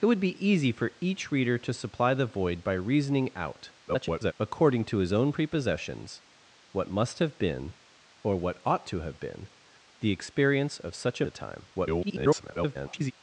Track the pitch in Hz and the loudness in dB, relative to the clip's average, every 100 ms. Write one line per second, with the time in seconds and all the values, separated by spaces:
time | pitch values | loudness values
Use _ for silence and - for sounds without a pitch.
0 | 208 220 190 - 196 190 135 113 117 - | 4 4 2 2 4 6 4 2 -2 0
1 | 180 190 - 139 120 120 - 120 110 - | -4 -2 -2 2 2 2 0 -4 -8 2
2 | 123 131 123 98 90 87 101 92 98 147 | 2 4 0 0 0 0 -2 -2 2 2
3 | 139 139 127 92 78 - - - - 131 | 2 0 0 -4 -8 -8 -18 -20 -4 -2
4 | - - 101 - 110 - 156 120 110 104 | 0 0 -2 -2 -4 4 4 4 0 0
5 | 90 104 139 147 156 160 120 78 - 58 | 2 2 2 0 -2 0 0 -2 -4 -10
6 | 101 - - - - - - 98 90 95 | -12 -18 -20 -20 -20 -20 -6 -4 -2 0
7 | 120 - 160 - 95 65 73 - - - | 0 0 -2 0 -2 0 -8 -12 -20 -20
8 | - - 110 95 90 82 127 180 - 92 | -20 -4 0 0 0 -2 -2 -2 -2 -6
9 | 80 71 69 50 107 - - - - - | -6 -8 -10 -10 -16 -20 -20 -20 -20 -4
10 | 110 95 - - 139 139 143 - 90 - | -2 -2 -4 0 2 2 -2 -4 -10 -4
11 | 127 - 131 - 50 50 - - 175 170 | -4 -2 -4 -4 -12 -14 -10 -4 -2 0
12 | 202 - 131 - - - 160 135 135 - | -2 0 2 2 -2 -4 -4 -4 -10 -4
13 | 139 - | -6 -4